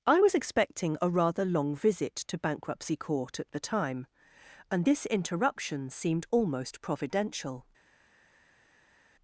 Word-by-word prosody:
I 280 +6 +8
was 405 0 +8
expecting 210 - +1
a 175 - +4
rather 175 +2 +3
long 145 -6 +1
visit 210 +5 +1
to 180 - -4
Bankruptcy 155 +1 -3
Court 140 -3 -3
at - - -8
the 145 - -5
time, 135 - -2 0.6
and 180 -2 +1
this 290 +1 +3
interruption 170 - -1
seemed 165 +3 -2
almost 150 - 0
providential. 145 - -3
170 Hz, 125 wpm, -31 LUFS, 145-210 Hz, 0.6 s, I